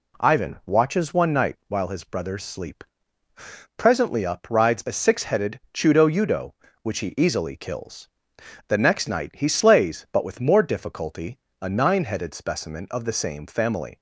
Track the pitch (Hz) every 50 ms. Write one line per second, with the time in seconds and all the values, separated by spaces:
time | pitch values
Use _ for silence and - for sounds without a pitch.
0 | _ _ _ - - 135 156 131 95 69 58 - _ - 95 110 120 135 - 185
1 | 165 147 - 175 170 165 151 139 113 80 - _ _ _ 104 98 92 87 98 90
2 | - _ - 92 87 95 95 101 - - - 98 90 78 - _ - _ _ _
3 | _ _ _ _ _ _ _ - - - - - - _ _ - - 226 254 240
4 | 247 - - 113 95 87 87 - - - 117 110 110 117 120 104 - 123 110 -
5 | - - 220 - - - - 104 101 104 104 - _ _ - - - 160 143 156
6 | 156 156 151 190 214 151 98 71 62 60 _ _ _ _ _ _ _ 113 107 -
7 | 110 92 - - 156 180 120 104 82 73 67 - - - 78 53 - - - -
8 | - _ _ _ _ _ _ - - - - - _ _ 107 104 117 156 202 -
9 | - 135 98 82 73 - - - 139 151 - - - 220 220 156 98 82 - -
10 | - _ - 98 - 95 - - 123 139 180 214 185 - 110 - - 85 - -
11 | 82 78 _ - 82 90 127 _ _ _ _ _ 95 92 95 110 135 160 196 196
12 | 156 104 104 85 87 82 - - - - 80 - - 82 78 80 98 - - 123
13 | 120 113 104 - - 90 73 76 76 - - - 110 117 110 87 71 58 - _